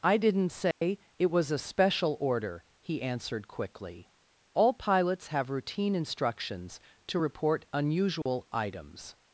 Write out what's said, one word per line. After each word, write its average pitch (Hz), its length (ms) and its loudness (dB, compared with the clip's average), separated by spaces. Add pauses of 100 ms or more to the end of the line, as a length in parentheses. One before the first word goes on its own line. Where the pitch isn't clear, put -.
"I 190 140 6
didn't 196 340 4
say 180 460 0 (220)
it 180 100 4
was 160 220 2
a 143 80 0
special 185 600 2
order," 107 440 -2 (160)
he 156 240 -6
answered 123 440 -6
quickly. 92 600 -10 (460)
"All 226 180 6
pilots 185 540 0
have 135 240 -2
routine 202 420 -2
instructions 117 880 -4 (260)
to - 140 -2
report 156 560 0
unusual 147 760 0
items." 98 680 -6 (180)